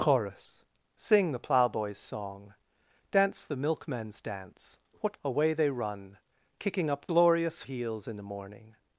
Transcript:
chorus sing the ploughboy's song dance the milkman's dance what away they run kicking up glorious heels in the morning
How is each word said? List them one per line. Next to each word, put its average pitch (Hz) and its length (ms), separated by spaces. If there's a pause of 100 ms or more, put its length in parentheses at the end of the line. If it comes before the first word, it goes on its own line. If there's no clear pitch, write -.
chorus 113 600 (340)
sing 196 340
the 123 80
ploughboy's 113 600
song 101 560 (560)
dance 196 340
the 147 100
milkman's 127 640
dance 95 600 (220)
what - 220
away 147 300
they 151 160
run 104 480 (400)
kicking 175 320
up 143 160
glorious 165 560
heels 117 460
in 110 100
the 104 60
morning 104 540 (220)